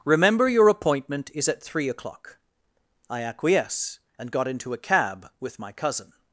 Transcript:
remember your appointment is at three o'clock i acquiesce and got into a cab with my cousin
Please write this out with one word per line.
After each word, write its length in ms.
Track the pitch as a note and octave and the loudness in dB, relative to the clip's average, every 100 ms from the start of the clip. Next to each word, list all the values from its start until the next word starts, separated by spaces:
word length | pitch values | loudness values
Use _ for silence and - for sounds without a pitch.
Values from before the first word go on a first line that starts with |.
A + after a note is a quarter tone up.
remember 440 | C#3+ D#3 F#3+ A3+ B3+ | 2 4 4 4 2
your 180 | A#3 G#3+ | 6 6
appointment 600 | G3+ D#3 C#3+ - C#3+ - | 6 0 0 -2 -8 -6
is 140 | D#3 C#3 | -4 -4
at 140 | C3 | -4
three 280 | - D#3+ C#3 | -6 -4 -4
o'clock 480 | A#2+ G#2 - - - _ _ _ _ _ _ _ | -6 -12 -14 -20 -20 _ _ _ _ _ _ _
i 120 | A#2+ | -8
acquiesce 800 | A#2 A2 D#3 F#3 A2 - - - _ - | -8 -2 2 2 0 -6 -8 -10 _ -16
and 120 | A#2+ | -6
got 160 | C3 C3 | -4 -2
into 260 | B2+ B2+ | -4 -8
a 40 | A#2+ | -10
cab 520 | - F#3+ G#2+ F#2+ - _ | 0 0 0 -6 -18 _
with 180 | B2+ - | -12 -10
my 140 | G2+ | -16
cousin 400 | - D3+ A#2 G2 _ _ | -6 -6 -6 -12 _ _